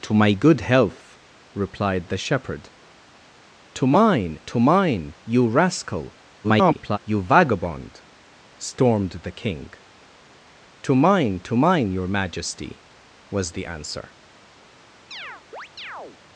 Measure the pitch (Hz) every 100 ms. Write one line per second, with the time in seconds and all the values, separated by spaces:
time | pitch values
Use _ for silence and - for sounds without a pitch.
0 | - 107 104 98 147 151 98 127 101 -
1 | - - - - - 101 95 - 101 95
2 | 87 95 - 139 - 76 - - - -
3 | - - - - - - - - 131 165
4 | 220 147 87 76 - 120 123 180 185 104
5 | 73 - - 120 120 127 185 - - 90
6 | 65 - - - 104 110 110 101 - 104
7 | - 104 92 151 160 98 87 71 58 -
8 | - _ - - - - - - 127 107
9 | 95 87 92 - 113 76 73 - - -
10 | - - - - _ - - _ - 131
11 | 165 202 123 92 - 120 160 180 104 92
12 | 92 101 92 85 - - 78 - - -
13 | - - - 101 90 98 - 80 76 -
14 | - - _ - - - - - - -
15 | - 932 - - - - - - - -
16 | - - -